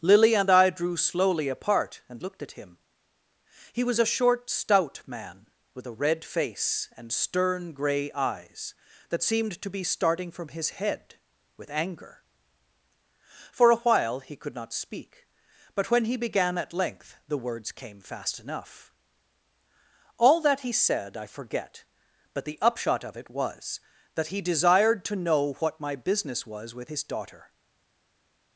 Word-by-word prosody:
Lily 210 Hz, +5 st, +8 dB
and 200 Hz, -3 st, +3 dB
I 185 Hz, 0 st, +9 dB
drew 175 Hz, -1 st, -3 dB
slowly 175 Hz, -4 st, +3 dB
apart 200 Hz, +10 st, 0 dB
and 120 Hz, -1 st, -13 dB
looked 190 Hz, -3 st, -9 dB
at 145 Hz, -, -9 dB
him. 90 Hz, -3 st, -16 dB, 1.0 s
He 245 Hz, -, 0 dB
was 245 Hz, -1 st, +1 dB
a 235 Hz, -, +6 dB
short 245 Hz, +1 st, +2 dB
stout 190 Hz, -9 st, +2 dB
man, -, -, -11 dB, 0.3 s
with 130 Hz, 0 st, -12 dB
a 125 Hz, -, -7 dB
red 150 Hz, +7 st, 0 dB
face -, -, -1 dB
and 115 Hz, 0 st, -13 dB
stern 180 Hz, +3 st, 0 dB
grey 145 Hz, 0 st, -1 dB
eyes, 140 Hz, -2 st, -4 dB, 0.4 s
that 170 Hz, -, -2 dB
seemed 220 Hz, -4 st, +1 dB
to 200 Hz, -, -5 dB
be 195 Hz, 0 st, -5 dB
starting 175 Hz, 0 st, +1 dB
from 170 Hz, -2 st, -10 dB
his 160 Hz, -1 st, -2 dB
head -, -, -5 dB, 0.4 s
with -, -, -14 dB
anger. 165 Hz, +4 st, -5 dB, 1.3 s
For 240 Hz, -1 st, +7 dB
a 235 Hz, -, +5 dB
while 180 Hz, -, +2 dB
he 140 Hz, +2 st, -13 dB
could 125 Hz, -, -9 dB
not 115 Hz, -2 st, -9 dB
speak, -, -, -7 dB, 0.5 s
but 195 Hz, +2 st, -1 dB
when 240 Hz, 0 st, +5 dB
he 240 Hz, +3 st, -1 dB
began 195 Hz, -7 st, 0 dB
at 175 Hz, -, -4 dB
length 185 Hz, +1 st, -4 dB
the 150 Hz, -1 st, -1 dB
words 115 Hz, -3 st, -6 dB
came 105 Hz, -6 st, -14 dB
fast 90 Hz, -, -5 dB
enough. -, -, -11 dB, 1.2 s
All 270 Hz, +8 st, +7 dB
that 285 Hz, -2 st, +4 dB
he 250 Hz, -3 st, -4 dB
said -, -, +2 dB
I -, -, -8 dB
forget, -, -, -8 dB, 0.5 s
but -, -, -5 dB
the 150 Hz, 0 st, -8 dB
upshot 235 Hz, +1 st, +2 dB
of -, -, -10 dB
it -, -, -12 dB
was -, -, -4 dB, 0.3 s
that 160 Hz, -1 st, -2 dB
he 195 Hz, +4 st, -4 dB
desired 180 Hz, +5 st, +5 dB
to 205 Hz, -, -2 dB
know 155 Hz, -6 st, +1 dB
what 160 Hz, +2 st, -3 dB
my 145 Hz, -1 st, -4 dB
business 145 Hz, -, -1 dB
was 110 Hz, +1 st, -10 dB
with 125 Hz, +5 st, -11 dB
his 150 Hz, -1 st, -3 dB
daughter. -, -, -9 dB
175 Hz, 160 wpm, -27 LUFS, 145-210 Hz, 1.3 s, I